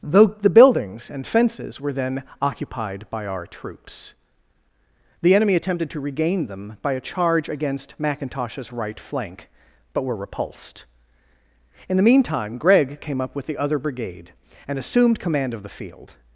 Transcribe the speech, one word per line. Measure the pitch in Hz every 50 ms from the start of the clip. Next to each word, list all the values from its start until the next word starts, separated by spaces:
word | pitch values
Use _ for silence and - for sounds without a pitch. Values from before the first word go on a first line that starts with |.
| -
though | 147 147 196 220 196 - -
The | 196 196
buildings | 156 220 254 277 202 151 110 95 95 117 - -
and | 139 135 131
fences | - - 226 240 226 - - 120 120 113 -
were | 139 143 131
then | 135 127 131 131 135 123 - - _
occupied | 139 139 131 - 143 - - 127 110 101 95 98 107 _
by | - 110 107
our | 101 95 92 85
troops. | - - - - 104 82 - _ - - - - - _ _ _ _ _ _ _ _ _ _ _ _ _ _ _ _ _ _ _ _ _ _
The | - 175 190
enemy | 208 214 208 190
attempted | 170 - 196 180 165 165 147
to | - 156
regain | 135 143 135 143 156 165 190 190 147
them | 104 98 95 101 104 110 _
by | - 147 135
a | 131
charge | - - - 185 180 170 165 165 147
against | - 156 139 147 139 139 135 - - - -
McIntosh's | 151 151 139 - 139 123 - 139 123 117 - - 123 -
right | 120 120 110 107 110 -
flank, | - - 143 131 110 87 92 - - _ _ _ _ _ _ _ _ _ _
but | 147 135
were | 131 117
repulsed. | 95 98 - - - 104 76 - - - - - - - _ _ _ _ _ _ _ _ _ _ _ _ _ _ _ _ _ _ - -
In | - 185
the | 185 196
meantime | 226 254 277 254 - 156 127 107 104 113
Gregg | 123 143 175 202 175 143 131 143 -
came | - 151 143 131
up | 131 127 -
with | 143 131
the | - 147
other | 123 143 143 151
brigade, | 143 143 151 127 123 117 95 87 98 87 - _ _ _ _ - - -
and | - 143 135
assumed | 123 - - 240 247 240 226 -
command | - 180 156 143 135 127 117
of | 107 95
the | 101
field. | - - 113 87 - - - - - _ _ _ _